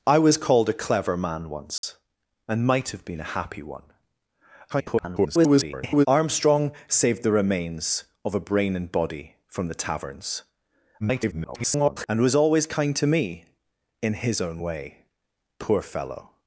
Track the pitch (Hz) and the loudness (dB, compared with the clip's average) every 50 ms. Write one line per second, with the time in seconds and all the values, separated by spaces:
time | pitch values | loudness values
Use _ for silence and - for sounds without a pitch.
0 | _ - 143 156 156 156 147 151 - - 131 120 110 107 107 - - - 123 101 | _ 6 6 8 8 6 4 4 4 4 4 6 6 4 0 -2 0 0 0 0
1 | 92 95 90 90 90 85 80 80 82 80 76 73 71 76 - - - - - _ | 2 0 -2 0 -2 -2 -4 -6 -6 -8 -10 -10 -10 -10 -10 -10 -10 -12 -14 _
2 | _ _ _ _ _ _ _ _ _ - 110 113 117 127 131 135 123 - - 95 | _ _ _ _ _ _ _ _ _ -4 -2 0 2 2 2 2 0 -6 -12 -10
3 | - - 87 78 78 - - 95 87 - - 80 73 73 69 65 - _ _ _ | -10 -10 -10 -8 -8 -6 -6 -6 -6 -6 -10 -12 -12 -12 -12 -14 -16 _ _ _
4 | _ _ _ _ _ _ _ _ _ _ - - - _ - 143 - - - 113 | _ _ _ _ _ _ _ _ _ _ -20 -20 -14 _ -4 -4 -2 0 -2 -2
5 | - 90 87 92 98 - - 170 165 147 143 139 - 76 67 65 - - - 147 | -2 -2 0 0 0 2 4 4 6 6 6 4 4 0 -6 -10 -6 0 4 4
6 | 143 131 131 151 160 156 - - - 151 147 147 147 139 143 - - _ - - | 6 6 4 4 2 0 -2 2 4 4 4 4 2 -2 -6 -10 -6 _ 0 2
7 | - 123 117 - - 110 104 107 98 98 98 87 85 85 82 80 - - - - | 2 2 0 2 2 2 4 4 4 2 0 0 -2 -6 -8 -8 -6 -6 -6 -6
8 | - _ _ _ _ 104 92 98 80 - 101 101 101 98 92 90 87 87 - 87 | -8 _ _ _ _ -4 -4 -4 -2 0 0 2 2 2 -2 -4 -4 -2 -2 -2
9 | 82 80 80 73 71 - _ _ _ _ - - 92 85 80 - - 87 78 73 | -2 -2 -4 -12 -14 -16 _ _ _ _ -6 -6 -6 -4 -6 -6 -6 -6 -6 -6
10 | - 69 69 71 101 - - - _ _ _ _ _ _ _ _ _ _ _ _ | -8 -12 -14 -12 -12 -10 -12 -12 _ _ _ _ _ _ _ _ _ _ _ _
11 | 107 104 131 127 113 104 73 80 80 - - - 120 - - 147 143 143 139 - | -2 -2 -2 -2 -2 -4 -4 -6 -10 -10 -10 -8 -6 -4 -2 0 0 0 0 -2
12 | - - 107 110 123 131 135 147 151 156 156 160 151 156 - 156 147 143 139 - | -6 -4 0 2 2 2 4 4 4 4 2 0 0 -2 -4 -2 -2 -2 -2 0
13 | 151 143 156 170 123 90 82 85 - _ _ _ _ _ _ _ _ _ _ _ | 0 2 2 0 0 -4 -8 -12 -16 _ _ _ _ _ _ _ _ _ _ _
14 | - 110 104 98 - 123 107 - 92 85 82 85 87 85 80 78 67 71 - _ | -4 -4 -2 -2 -2 -4 -2 -2 -4 -6 -6 -6 -6 -6 -6 -8 -10 -14 -18 _
15 | _ _ _ _ _ _ _ _ _ _ _ _ - - 107 92 - - - 78 | _ _ _ _ _ _ _ _ _ _ _ _ 0 0 0 0 0 -4 -8 -8
16 | 69 65 65 - - _ _ _ _ | -8 -8 -10 -14 -14 _ _ _ _